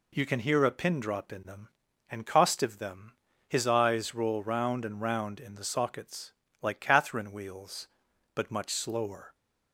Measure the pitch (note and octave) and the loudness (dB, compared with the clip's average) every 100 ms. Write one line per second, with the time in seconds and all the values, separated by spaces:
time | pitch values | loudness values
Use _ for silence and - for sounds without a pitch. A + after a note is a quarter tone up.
0 | _ - C#3 B2+ C3 D3+ C3+ - F3 D#3+ | _ -4 0 0 2 4 4 2 -2 0
1 | G#2+ G2+ - G2 F#2 G2 G#2+ _ _ _ | -2 -4 -6 -14 -14 -16 -18 _ _ _
2 | _ A#2 A2 D#3 E3+ - A#2+ G#2 G2+ F#2+ | _ -10 4 6 6 4 -2 -2 -8 -8
3 | G#2+ _ _ _ _ C3+ A#2+ A#2+ A#2+ A2+ | -18 _ _ _ _ 0 4 6 6 4
4 | G#2+ A#2 A2+ A2 G#2 A#2 A#2+ B2 A2 G#2 | -2 -2 0 0 0 0 0 -2 -4 -4
5 | A2+ A2+ G#2 D#2+ A2 G2+ G2+ - A#2+ - | -2 -2 -4 -8 -14 -10 -4 -2 -2 -4
6 | F#2+ - - _ _ _ G#2+ G#2 - C#3 | -14 -14 -16 _ _ _ -4 -4 4 4
7 | - A#2+ G#2 G2+ G2 F#2+ G2 - - _ | 4 -6 -6 -8 -10 -12 -12 -14 -14 _
8 | _ _ _ - G#2+ G#2+ G2 - - A2+ | _ _ _ -4 -2 -4 -2 -4 -2 -2
9 | G#2 F#2+ - _ _ _ _ | -4 -8 -18 _ _ _ _